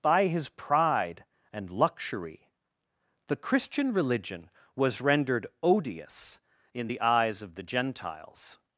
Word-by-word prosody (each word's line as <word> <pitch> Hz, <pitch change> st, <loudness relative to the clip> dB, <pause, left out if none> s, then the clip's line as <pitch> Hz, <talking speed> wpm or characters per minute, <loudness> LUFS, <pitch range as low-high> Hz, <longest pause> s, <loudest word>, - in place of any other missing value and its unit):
By 180 Hz, +5 st, +5 dB
his 165 Hz, -6 st, -2 dB
pride 145 Hz, -, +1 dB, 0.3 s
and 105 Hz, -3 st, -9 dB
luxury, 85 Hz, -2 st, -2 dB, 0.8 s
the -, -, 0 dB
Christian 270 Hz, 0 st, 0 dB
religion 100 Hz, -, -2 dB, 0.3 s
was 130 Hz, -2 st, +1 dB
rendered 140 Hz, -3 st, +3 dB, 0.2 s
odious 175 Hz, -, 0 dB, 0.3 s
in 120 Hz, -1 st, -5 dB
the 120 Hz, +2 st, -6 dB
eyes 115 Hz, -3 st, +3 dB
of 90 Hz, -5 st, -15 dB
the 95 Hz, -1 st, -11 dB
Gentiles. 125 Hz, +4 st, -6 dB
125 Hz, 115 wpm, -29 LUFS, 105-160 Hz, 0.8 s, By